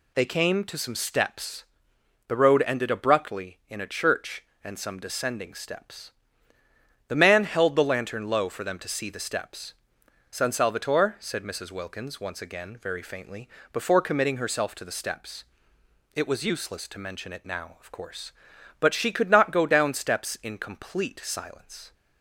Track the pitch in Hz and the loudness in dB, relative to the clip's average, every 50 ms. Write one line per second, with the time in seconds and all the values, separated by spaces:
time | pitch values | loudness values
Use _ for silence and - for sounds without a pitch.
0 | _ _ _ 131 127 127 - 165 165 175 185 196 202 - - - - - 113 - | _ _ _ 0 0 2 2 2 2 4 2 2 0 -4 -6 -8 -6 -6 -4 -6
1 | - - - 131 107 - _ - - - - - - _ _ _ _ _ _ _ | -6 -2 0 0 0 0 _ -10 -12 -10 -12 -14 -18 _ _ _ _ _ _ _
2 | _ _ _ _ _ - 120 120 135 135 139 139 - - 131 127 127 120 120 98 | _ _ _ _ _ -6 2 6 8 8 8 8 4 2 0 -2 0 -2 -2 0
3 | - 127 143 156 - - 104 98 92 92 - _ _ _ 110 104 98 - - - | 4 4 4 4 4 -4 -8 -8 -8 -8 -14 _ _ _ -10 -10 -10 -8 -6 0
4 | - 165 139 - - - - - _ _ _ _ - 101 101 - - 107 95 92 | 2 2 2 2 -2 -12 -14 -14 _ _ _ _ -14 -12 -10 -8 -8 -8 -8 -8
5 | 87 92 - - - 127 123 107 95 87 - - - - 92 - _ - - - | -10 -8 -8 -4 -4 -6 -6 -6 -10 -12 -12 -16 -12 -12 -12 -14 _ -18 -18 -18
6 | - - _ _ _ _ _ _ _ _ _ _ _ _ _ _ _ _ _ _ | -18 -20 _ _ _ _ _ _ _ _ _ _ _ _ _ _ _ _ _ _
7 | _ _ 123 147 165 190 208 214 208 175 - 165 165 165 143 156 147 139 131 120 | _ _ 4 6 8 8 8 6 4 2 4 4 4 6 6 4 4 4 2 0
8 | 117 - - 110 107 107 113 110 98 92 - - 101 98 95 87 - - - - | 0 -4 -6 -6 -2 0 0 0 0 0 -4 -6 -6 -6 -6 -8 -8 -8 -8 -6
9 | 110 101 92 90 - - - 95 - _ - - - - - _ _ _ _ _ | -8 -8 -8 -10 -8 -6 -6 -6 -6 _ -16 -16 -16 -16 -18 _ _ _ _ _
10 | _ _ _ _ _ _ - - 131 123 123 - 127 117 107 110 - 143 139 160 | _ _ _ _ _ _ -2 0 0 0 2 2 2 2 2 -2 0 2 4 4
11 | 190 214 214 - - - - 107 101 101 95 - 92 90 95 92 87 87 - 107 | 4 2 0 -8 -10 -6 -6 -6 -6 -6 -8 -8 -10 -8 -8 -8 -8 -8 -10 -10
12 | 117 139 139 - 101 95 90 - 95 87 95 87 87 95 117 120 - 98 92 90 | -10 -10 -10 -8 -8 -8 -8 -8 -12 -10 -10 -10 -10 -12 -14 -10 -6 -6 -6 -6
13 | 87 - 98 92 92 - 95 104 120 _ - - - _ - 120 - - 180 180 | -8 -10 -12 -12 -12 -12 -14 -14 -14 _ -20 -20 -20 _ -8 -6 2 6 6 6
14 | 180 - 156 139 135 143 135 127 123 110 - - 107 101 - - 92 87 - - | 6 4 0 2 2 2 0 -2 -4 -4 0 -2 -2 -2 -4 -12 -12 -10 -10 -6
15 | - - 85 - - - - - - _ _ _ _ _ _ _ _ _ _ _ | -4 -6 -6 -6 -10 -16 -16 -16 -16 _ _ _ _ _ _ _ _ _ _ _
16 | _ _ _ 151 151 139 139 120 151 214 175 - - - 98 87 - - - 104 | _ _ _ -4 0 0 0 -2 0 -2 -2 -4 -6 -10 -10 -12 -12 -12 -12 -12
17 | 98 98 95 90 - 95 90 90 _ 95 90 87 85 85 87 _ - - - - | -10 -10 -10 -10 -12 -12 -12 -12 _ -8 -8 -8 -8 -10 -18 _ -20 -16 -14 -12
18 | 90 85 - - - - _ _ - - - - - - _ _ - 156 - - | -12 -12 -12 -14 -14 -14 _ _ -20 -20 -20 -20 -20 -20 _ _ 2 2 4 4
19 | - 233 196 - 226 180 208 208 220 - - 180 165 151 156 151 151 143 135 - | -2 -2 2 0 4 6 8 8 8 6 4 2 4 6 6 6 6 4 0 -2
20 | - - 117 - - - - - - 113 107 101 - 107 98 - - - - 185 | 0 0 0 0 -2 -8 -10 -8 -8 -10 -10 -8 -10 -12 -10 -12 -14 -6 -4 -4
21 | 196 - - - - - - 92 87 85 - - - _ - - - - _ _ | -4 -4 -6 -10 -8 -8 -8 -8 -8 -12 -16 -18 -18 _ -18 -18 -18 -20 _ _
22 | _ _ _ _ | _ _ _ _